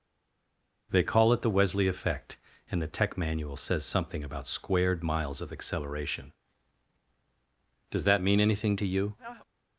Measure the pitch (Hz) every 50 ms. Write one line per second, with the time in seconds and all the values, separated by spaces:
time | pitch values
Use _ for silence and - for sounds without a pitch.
0 | _ _ _ _ _ _ _ _ _ _ _ _ _ _ _ _ _ _ - 92
1 | 85 - - 113 113 113 120 110 - 117 95 98 101 92 90 101 98 95 90 -
2 | - - 76 71 - - - _ _ _ - _ _ _ - 87 80 76 - -
3 | 113 101 - 95 87 80 80 80 76 71 76 - - - 92 76 - - - 98
4 | 85 - - 78 73 69 69 69 73 - - - - - 95 92 90 92 92 82
5 | 82 80 80 80 76 69 71 - 85 76 78 - - - - 80 73 71 71 76
6 | 73 - - - 69 71 _ _ _ _ _ _ _ _ _ _ _ _ _ _
7 | _ _ _ _ _ _ _ _ _ _ _ _ _ _ _ _ _ _ - 92
8 | 76 101 101 98 90 98 101 104 104 107 107 104 - 107 104 98 107 95 92 95
9 | 98 107 104 _ - 233 240 220 - _ _ _ _ _ _